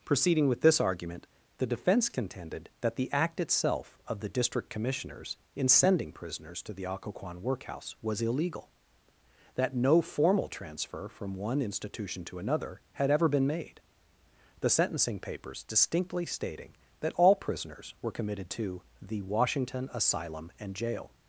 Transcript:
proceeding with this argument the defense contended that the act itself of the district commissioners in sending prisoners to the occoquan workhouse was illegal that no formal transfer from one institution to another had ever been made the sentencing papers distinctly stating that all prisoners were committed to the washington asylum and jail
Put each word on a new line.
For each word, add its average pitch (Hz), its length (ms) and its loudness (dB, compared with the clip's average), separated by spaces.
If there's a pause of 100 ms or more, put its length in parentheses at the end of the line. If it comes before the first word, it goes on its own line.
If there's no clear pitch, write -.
proceeding 151 420 4
with 127 140 2
this 156 200 8
argument 87 460 -2 (300)
the 127 100 0
defense 180 420 2
contended 85 600 -4 (120)
that 117 140 0
the 127 160 -2
act 151 280 0
itself - 680 -2
of 107 120 -4
the 98 100 -4
district - 400 0
commissioners - 680 -6 (180)
in 135 120 0
sending 160 440 6
prisoners 87 520 -10
to 104 100 -8
the 92 120 -8
occoquan 92 560 -6
workhouse 131 600 -6
was 107 180 -2
illegal 135 520 -2 (800)
that 131 220 0
no 135 260 6
formal 147 460 2
transfer 82 600 -8
from 98 280 -6
one 110 260 0
institution 101 640 -6
to 90 140 -8
another 104 420 -4 (120)
had 139 180 0
ever 156 160 4
been 135 180 4
made 151 340 -4 (840)
the 127 100 2
sentencing 135 480 0
papers 73 440 -8
distinctly 180 600 0
stating - 500 -6 (260)
that 156 120 -2
all 180 220 8
prisoners - 680 -6
were 113 100 -2
committed 101 420 -4
to 95 300 -4 (200)
the 101 200 -4
washington 123 720 0
asylum 82 580 -2 (120)
and 98 160 -6
jail 117 340 -4 (160)